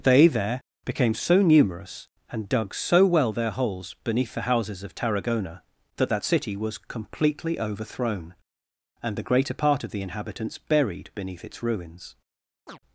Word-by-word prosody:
They 135 +4 +9
there 125 -6 +2 0.2
became 120 -5 +1
so 175 - +4
numerous, 100 - +4 0.2
and 110 -3 -6
dug 110 -6 0
so 175 +2 +5
well 160 - +3
their 115 0 -1
holes 95 -8 -4
beneath 115 +1 -1
the - - -4
houses 110 -6 0
of 100 - -11
Tarragona, 105 -5 -2 0.4
that - - +1
that - - -1
city 100 - 0
was 110 +1 -4
completely 150 +8 -2
overthrown, 105 -4 -4 0.7
and 115 -3 -3
the - - -4
greater 130 +2 +2
part 145 -1 +2
of - - -7
the 105 -4 -4
inhabitants 105 +3 -6
buried 140 - 0
beneath 95 -4 -8
its - - -13
ruins. 90 -8 -5
110 Hz, 155 wpm, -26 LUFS, 100-130 Hz, 0.7 s, They